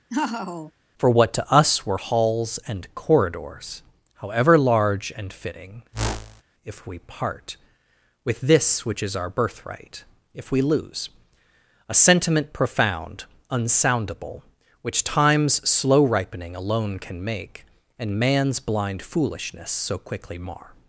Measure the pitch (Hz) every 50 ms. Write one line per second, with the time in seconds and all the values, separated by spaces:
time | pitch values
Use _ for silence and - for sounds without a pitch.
0 | _ _ 240 285 311 220 226 226 196 180 175 165 156 160 _ _ _ _ _ _
1 | - 127 120 117 113 110 - - - - 131 147 151 - - - - 110 95 -
2 | - - 120 113 113 110 113 117 117 110 - - _ - 113 92 82 - _ -
3 | - - 160 139 98 87 82 82 76 71 - - - - - - _ - _ _
4 | _ _ _ _ - 101 107 117 127 160 165 151 135 123 117 110 104 104 101 98
5 | - - - - 104 92 - - - 90 - 85 87 92 104 120 117 _ - 104
6 | 104 107 107 104 107 107 107 107 _ _ _ _ _ 110 101 - - 95 90 85
7 | _ - - - 135 104 - - _ - - _ _ _ _ _ _ _ _ _
8 | _ _ _ _ _ 123 113 - - 135 160 143 - - - - - 117 104 -
9 | 110 98 98 95 87 90 95 - 117 107 - - - - - - - - - -
10 | - _ _ _ _ _ _ 135 - - 135 131 131 143 160 117 95 92 - -
11 | - - _ - _ _ _ _ _ _ _ _ _ _ _ _ _ - - -
12 | - - 180 175 - 170 160 151 143 - - - 135 120 - - 117 104 90 80
13 | 82 85 87 - - _ _ _ _ _ 135 123 113 117 - - - 135 123 117
14 | 104 90 85 - 82 82 - - - _ _ _ _ _ _ _ - 120 - -
15 | - - - 156 147 147 151 151 151 143 - - - - - - - 131 135 147
16 | 147 123 113 98 95 - - 92 87 85 90 90 92 101 107 113 110 101 95 92
17 | - - 95 85 92 110 113 92 90 - _ - - _ _ _ _ _ _ -
18 | 123 104 98 107 120 131 139 139 139 139 127 - - - 107 107 101 98 95 92
19 | - - - 175 147 104 82 - - - - - - - - - - - 101 -
20 | _ - 110 98 - - 101 87 90 92 98 - - - - - _